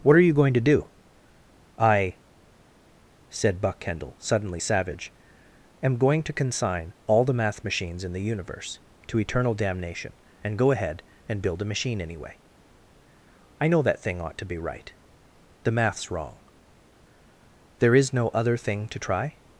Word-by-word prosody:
"What 145 +3 +9
are 170 - +11
you 175 -2 +7
going 140 -3 +5
to 120 +2 +3
do?" 150 - +5 0.9
"I," 100 -5 +4 1.1
said 90 -2 0
Buck 95 -1 -1
Kendall, - - -8
suddenly 100 -7 -1
savage, - - -2 0.7
"am 130 -1 +2
going 140 +6 +4
to 155 - -6
consign 90 - -2
all 110 +3 +6
the 140 - +1
math 110 -1 -1
machines 95 -2 -3
in 90 - -7
the 95 +1 -6
universe 105 -4 -6 0.3
to 115 - -1
eternal 120 +2 +1
damnation 90 -5 -5 0.3
and 105 0 -4
go 130 +2 +5
ahead 135 - -2 0.3
and 105 -4 -4
build 80 - -2
a 105 0 -3
machine 105 0 -2
anyway. 80 -3 -11 1.2
I 150 - +3
know 165 -2 +5
that - - +1
thing 90 -1 -4
ought 80 - -9
to 100 -5 -9
be 85 - -5
right. 80 - -9 0.7
The 115 - +2
math's 115 -5 0
wrong." - - -8 1.4
"There 120 +2 +7
is 135 -1 +6
no 120 -3 +1
other 120 +1 +1
thing 105 -2 -4
to - - -8
try?" - - -3
110 Hz, 160 wpm, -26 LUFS, 95-125 Hz, 1.4 s, are